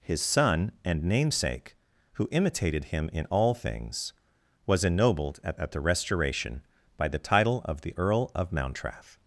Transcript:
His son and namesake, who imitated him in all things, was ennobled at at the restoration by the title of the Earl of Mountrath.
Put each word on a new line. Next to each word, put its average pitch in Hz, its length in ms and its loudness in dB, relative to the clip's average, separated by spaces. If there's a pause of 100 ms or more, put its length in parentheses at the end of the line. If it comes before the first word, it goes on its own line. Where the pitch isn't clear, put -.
His - 200 -2
son 95 500 2 (120)
and 82 200 0
namesake, 98 720 -2 (360)
who 107 180 -2
imitated 87 540 0
him 78 280 -2
in 80 140 -2
all 110 260 2
things, 57 600 -8 (520)
was 95 180 2
ennobled 87 600 2
at 87 140 -6
at 80 140 -6
the 76 100 -4
restoration 73 800 0 (340)
by 80 120 0
the 76 100 -2
title 110 460 2
of 76 160 -4
the 82 160 -8
Earl 104 380 0
of 90 160 -2
Mountrath. - 760 -6